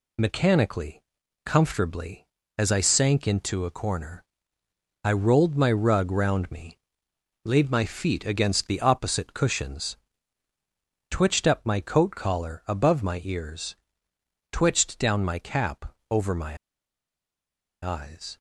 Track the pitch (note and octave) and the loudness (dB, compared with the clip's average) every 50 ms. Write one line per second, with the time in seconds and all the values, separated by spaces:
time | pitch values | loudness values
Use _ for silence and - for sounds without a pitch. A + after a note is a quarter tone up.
0 | _ _ _ - A2 G#2+ - - - F#3+ G3 D#3+ A2 - - - D2+ D2+ - _ | _ _ _ -2 -2 -2 0 2 4 4 4 4 4 2 -2 -8 -8 -8 -12 _
1 | _ _ _ _ _ _ _ _ _ - - D3+ D#3+ - - - F#2+ E2+ D#2 E2 | _ _ _ _ _ _ _ _ _ 2 4 4 4 4 2 -2 -2 -2 -2 -8
2 | - F2 F#2+ - _ _ _ _ _ _ _ - G#2+ G2 G#2 G2 F#2+ - - - | -8 -10 -12 -16 _ _ _ _ _ _ _ -2 0 2 2 2 4 2 4 4
3 | C3+ C#3 C#3+ C#3 - G#2+ G2+ G2 - - G#2+ F#2 F2+ F2 _ - - G#2+ F#2+ E2+ | 4 4 4 2 2 0 0 0 -2 -2 -4 -4 -4 -6 _ -6 -4 -4 -4 -4
4 | D#2 D#2+ F2 F2 _ _ _ _ _ _ _ _ _ _ _ _ _ _ _ _ | -6 -10 -14 -16 _ _ _ _ _ _ _ _ _ _ _ _ _ _ _ _
5 | - G#2 G#2+ G2+ G2 A2+ B2 C#3 E3+ E3+ D3 C#3+ C#3 B2 A2+ G#2 G#2+ A#2 A2 G2 | 0 0 0 2 4 4 4 4 4 2 2 2 2 2 2 2 4 4 4 4
6 | F#2+ F2+ F#2+ G2 G2+ G2 G2 F#2+ F2 - D#2+ D#2+ D#2+ E2 - _ _ _ _ _ | 2 0 0 0 2 2 2 0 -2 -4 -8 -12 -14 -16 -20 _ _ _ _ _
7 | _ _ _ _ _ _ _ _ _ A2+ B2 D3 D3+ C3+ B2+ A#2 A2 - - - | _ _ _ _ _ _ _ _ _ 2 2 2 2 2 0 0 0 -2 -4 -4
8 | - E3+ A2 - - A2 G#2 G#2 G#2+ G#2 F#2+ - - - G2+ - - C3 C3 - | -2 -2 -2 -2 -2 -4 0 0 0 2 0 -2 -2 -2 -4 0 2 2 2 2
9 | - G2+ - - - - _ - C#3+ B2+ - - - C2+ C2+ C#2 - - - _ | -2 -4 -4 -4 -6 -6 _ -2 -2 0 0 -4 -6 -8 -8 -10 -10 -10 -10 _
10 | _ _ _ _ _ _ _ _ _ _ _ _ _ _ _ _ _ _ _ _ | _ _ _ _ _ _ _ _ _ _ _ _ _ _ _ _ _ _ _ _
11 | _ _ - - F#3 F#3+ - - - E3 C#3 - _ A2+ G#2 G2+ - - - D3+ | _ _ 0 0 2 2 2 2 2 2 2 2 _ -2 -2 -2 -2 2 2 2
12 | E3+ G3+ - - - G2 F2+ F2+ E2+ D#2+ D#2+ - _ - G#2+ G2 A#2+ D3+ E3+ C#3+ | 2 2 -2 -4 -2 -2 -2 -2 -4 -8 -10 -10 _ -6 -2 2 2 2 2 2
13 | G2+ F2+ F2 F2 D#2+ F#2+ F#2 F2 D#2+ D#2 D#2+ D#2+ - - - _ _ _ _ _ | 0 -4 -4 -4 -6 -6 -6 -6 -6 -8 -12 -12 -12 -12 -14 _ _ _ _ _
14 | _ _ _ _ _ _ _ _ _ _ - - E3 E3+ - - - - - _ | _ _ _ _ _ _ _ _ _ _ -2 2 2 2 4 2 0 0 -2 _
15 | - A2+ G#2 G2+ G2 F2+ E2+ F2 - - - C#3 A#2 F2 C#2+ _ - - _ _ | 0 0 2 2 0 -2 -2 -4 -8 -4 -4 -2 -2 -2 -6 _ -12 -16 _ _
16 | _ _ A2+ A2 G2 G2+ F#2 E2+ D#2 D2+ D2 - _ _ _ _ _ _ _ _ | _ _ 0 0 0 0 -4 -4 -4 -8 -10 -12 _ _ _ _ _ _ _ _
17 | _ _ _ _ _ _ _ _ _ _ _ _ _ _ _ _ - F#2 F2 D#2 | _ _ _ _ _ _ _ _ _ _ _ _ _ _ _ _ -8 -6 -6 -6
18 | C#2+ C#2+ D#2+ - - - - _ | -8 -14 -16 -16 -16 -16 -16 _